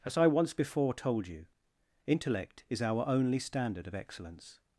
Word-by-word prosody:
As -, -, -6 dB
I 165 Hz, 0 st, +8 dB
once 165 Hz, +1 st, +4 dB
before 145 Hz, -4 st, 0 dB
told 115 Hz, -7 st, -2 dB
you, 80 Hz, -2 st, -13 dB, 0.6 s
intellect 135 Hz, -, -1 dB
is 120 Hz, -1 st, -3 dB
our 115 Hz, 0 st, 0 dB
only 130 Hz, -1 st, +3 dB
standard 125 Hz, -8 st, -4 dB
of 90 Hz, -, -11 dB
excellence. 85 Hz, -3 st, -12 dB
125 Hz, 165 wpm, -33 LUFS, 100-140 Hz, 0.6 s, I